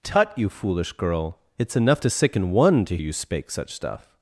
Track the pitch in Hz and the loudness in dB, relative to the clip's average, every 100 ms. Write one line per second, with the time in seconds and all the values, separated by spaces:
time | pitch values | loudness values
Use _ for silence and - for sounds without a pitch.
0 | - 202 208 - 104 - 104 87 85 - | 0 0 0 0 -4 -2 -2 0 -2 -4
1 | 90 85 80 - _ - 120 131 117 147 | -2 -2 -4 -10 _ -6 -2 2 4 4
2 | - - 143 - 90 95 175 147 92 87 | 0 0 0 0 0 4 6 4 2 -2
3 | 78 76 - 80 - - 69 - 64 50 | -4 -6 -6 -6 -6 -10 -10 -8 -8 -8
4 | _ _ | _ _